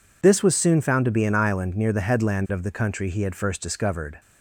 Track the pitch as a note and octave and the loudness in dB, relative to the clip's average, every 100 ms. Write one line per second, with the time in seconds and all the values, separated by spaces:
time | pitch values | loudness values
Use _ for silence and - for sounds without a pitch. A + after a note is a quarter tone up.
0 | _ _ F#3 G3+ G3 - E3+ D#3+ - C3 | _ _ 4 4 2 2 2 2 2 0
1 | B2 A2 G#2+ G#2 G#2+ F#2+ F#2 F#2 A2 G#2 | 2 2 2 2 2 0 -2 -2 0 0
2 | F#2+ B2 A2 G2 G2 G2 F#2+ - A2 - | 0 0 2 0 -2 -4 -4 -4 -4 -2
3 | G2 F#2 G2 - G2+ F2+ E2+ - G#2 E2+ | -4 -2 -4 -2 -6 -4 -8 -4 -4 -4
4 | D2+ D#2 _ _ | -10 -14 _ _